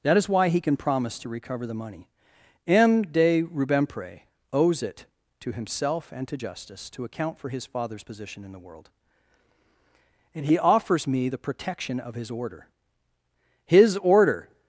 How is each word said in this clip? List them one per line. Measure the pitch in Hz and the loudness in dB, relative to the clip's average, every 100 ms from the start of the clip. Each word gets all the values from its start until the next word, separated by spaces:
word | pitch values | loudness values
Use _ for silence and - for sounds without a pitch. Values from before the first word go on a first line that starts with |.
That | 139 190 | 4 2
is | 202 | 4
why | 190 185 | 2 2
he | 170 | 2
can | 160 143 | 0 0
promise | - 135 120 - | 0 -2 -2 -6
to | 120 | -10
recover | 117 - 123 120 | -10 -8 -8 -6
the | |
money. | 113 110 87 - _ _ _ _ _ - | -8 -10 -14 -20 _ _ _ _ _ 2
"M. | 196 226 226 | 6 6 4
de | 180 156 165 165 | 2 2 4 4
Rubempre | 165 160 135 143 143 - 90 90 _ _ _ | 0 -4 0 2 0 -4 -12 -16 _ _ _
owes | 139 170 151 | 2 2 0
it | 107 - - _ _ _ | -6 -10 -20 _ _ _
to | 127 | -10
himself | 117 107 - 143 165 - | -8 -10 -6 -4 -4 -8
and | 127 131 | -12 -10
to | |
justice | 139 110 85 - 98 - | -8 -10 -12 -18 -18 -16
to | - | -12
account | 120 - 160 160 | -12 -6 -8 -6
for | 131 | -10
his | 127 | -10
father's | - 123 117 107 | -8 -8 -8 -10
position | - 107 104 - | -14 -16 -14 -14
in | 98 | -16
the | 95 | -16
world | 87 80 - _ _ _ _ _ _ _ _ _ _ _ _ _ _ | -18 -20 -20 _ _ _ _ _ _ _ _ _ _ _ _ _ _
"And | 160 | -8
he | 143 165 | 0 2
offers | 170 220 - 165 - | 4 2 2 -2 0
me | 131 127 | -2 -2
the | 131 | -4
protection | - - - 175 - 127 | -8 -6 -8 -8 -8 -8
of | 123 | -8
his | 117 113 | -12 -10
Order | 117 120 80 - _ _ _ _ _ _ _ _ _ | -8 -10 -12 -20 _ _ _ _ _ _ _ _ _
His | _ 175 220 196 | _ 8 8 4
Order! | 185 202 180 90 - _ | 4 6 6 2 -8 _